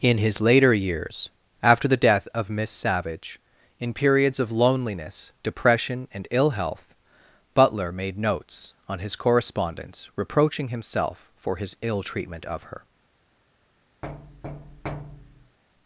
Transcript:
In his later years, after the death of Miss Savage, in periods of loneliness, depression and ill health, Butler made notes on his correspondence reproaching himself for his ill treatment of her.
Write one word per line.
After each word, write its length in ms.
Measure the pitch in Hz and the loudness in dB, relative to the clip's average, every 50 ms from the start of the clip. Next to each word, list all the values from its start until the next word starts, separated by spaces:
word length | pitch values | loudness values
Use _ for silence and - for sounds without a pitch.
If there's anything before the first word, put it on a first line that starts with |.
In 160 | - 123 120 | 4 4 4
his 240 | 107 104 110 98 - | 4 2 0 0 2
later 320 | 107 117 123 135 135 127 117 | 4 6 6 8 8 6 4
years, 560 | 104 95 92 85 78 76 - - - - - _ _ _ _ _ _ | 2 0 -2 -2 -4 -6 -8 -8 -8 -10 -10 _ _ _ _ _ _
after 260 | - 117 117 - - | 6 6 6 6 4
the 140 | 131 131 123 | 0 2 4
death 260 | - 117 104 101 - - - | 4 4 4 2 0 -4 -6
of 160 | 117 107 95 | -6 -6 -4
Miss 220 | 107 107 110 - | -4 -4 -4 -4
Savage, 680 | - - - 98 95 90 85 82 80 80 - - - _ _ _ _ _ _ _ _ _ | -4 -4 -2 -2 -2 -2 -4 -6 -10 -10 -12 -16 -16 _ _ _ _ _ _ _ _ _
in 140 | 120 120 117 | -8 -6 -4
periods 460 | - 139 139 135 139 139 139 127 - | 2 2 4 4 4 4 2 0 -2
of 120 | 123 110 | -4 -2
loneliness, 800 | 113 113 120 127 135 131 123 113 101 87 78 78 - - - - _ _ - | 2 4 4 4 4 2 -2 -4 -6 -6 -10 -10 -10 -12 -14 -14 _ _ -8
depression 640 | 110 - - - 123 117 113 - - 127 127 127 - | -8 -8 2 4 4 4 4 2 -4 -6 -8 -8 -10
and 160 | - 101 92 - | -12 -12 -8 -2
ill 200 | - 123 143 156 | 0 2 2 2
health, 440 | 123 104 90 78 - - - _ _ _ _ _ _ _ _ _ _ _ _ _ _ | 0 -2 -4 -4 -6 -8 -16 _ _ _ _ _ _ _ _ _ _ _ _ _ _
Butler 380 | 135 131 - 113 104 92 87 | 4 4 4 4 -2 -6 -4
made 260 | 90 92 95 95 92 | -4 -6 -6 -6 -4
notes 560 | 101 110 110 98 76 - - - - - - _ _ _ | -2 -2 0 -2 -2 -6 -12 -12 -12 -12 -14 _ _ _
on 120 | - 101 87 | -8 -8 -6
his 160 | 90 104 - | -4 -4 -4
correspondence 920 | - - 123 120 120 - - - 107 92 85 80 - - - - - - - _ | 0 2 4 4 4 2 0 -2 -2 -4 -4 -4 -8 -14 -12 -14 -16 -16 -10 _
reproaching 540 | - 98 - - 151 151 156 - - 143 120 | -6 -6 0 2 2 2 2 0 -4 -6 -6
himself 580 | 120 117 110 - - 110 85 - 85 - - _ _ | -6 -6 -6 -2 -2 -2 -2 -2 -4 -10 -20 _ _
for 200 | _ - 98 95 | _ -4 -4 -4
his 180 | 87 101 95 - _ | -4 -4 -6 -6 _
ill 200 | - 117 110 98 | -4 -4 -4 -4
treatment 440 | 92 - - 110 92 - 85 82 - | -4 -6 -6 -8 -8 -8 -10 -12 -8
of 180 | - 85 82 - | -8 -10 -10 -10
her. 220 | - - - _ _ _ _ _ _ _ _ _ _ _ _ _ _ _ _ _ _ _ _ _ _ _ _ - 76 73 - - - - - - 73 71 - - - - - - 147 147 - - - - - - - - _ _ _ _ _ _ _ _ _ _ | -14 -16 -16 _ _ _ _ _ _ _ _ _ _ _ _ _ _ _ _ _ _ _ _ _ _ _ _ -12 -12 -12 -14 -18 -20 -20 -16 -14 -14 -14 -14 -16 -20 -20 -14 -10 -10 -10 -10 -12 -14 -18 -20 -20 -20 -20 _ _ _ _ _ _ _ _ _ _